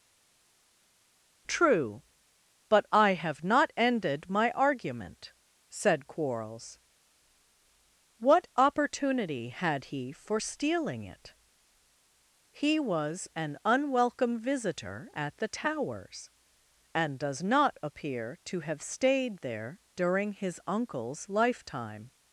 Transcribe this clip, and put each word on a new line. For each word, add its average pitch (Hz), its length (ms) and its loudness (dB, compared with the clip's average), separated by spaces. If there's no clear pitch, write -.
"True, 147 540 2
but 208 220 6
I 208 220 6
have 160 300 -4
not 254 340 4
ended 196 500 2
my 214 240 2
argument," 220 800 -2
said 156 380 0
Quarles. 117 720 -6
"What 285 300 6
opportunity 254 920 0
had 143 360 -2
he 131 260 -6
for 214 300 -4
stealing 285 640 -4
it? - 300 -16
He 302 300 0
was 170 560 -2
an 151 300 -4
unwelcome 247 720 2
visitor 214 760 -4
at 147 260 -6
the 220 100 -4
Towers, 202 840 -6
and 151 260 0
does 143 240 -4
not 247 380 4
appear 135 640 -6
to 175 160 -6
have 147 200 -6
stayed 254 580 0
there 113 420 -8
during 190 360 0
his 190 340 -6
uncle's 156 600 -4
lifetime. 131 840 -2